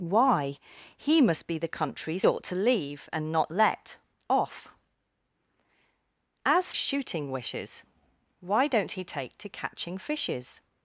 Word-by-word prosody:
"Why, 175 - +3 0.4
he 310 +2 +4
must 165 - +4
be 165 -1 -3
the 165 - -2
country's 160 +2 -3
ought - - +3
to - - -2
leave, 185 - 0
and 155 -1 -3
not 160 -1 +1
let, 215 +5 +2 0.3
off! - - 0 1.8
As 360 +1 +5
shooting 170 - 0
wishes, 130 -3 -4 0.6
Why 210 +10 +2
don't 225 -7 +1
he 185 - -5
take 140 -8 -7
to 205 - -9
catching 180 0 -6
fishes? 295 - -2
180 Hz, 125 wpm, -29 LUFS, 155-235 Hz, 1.8 s, As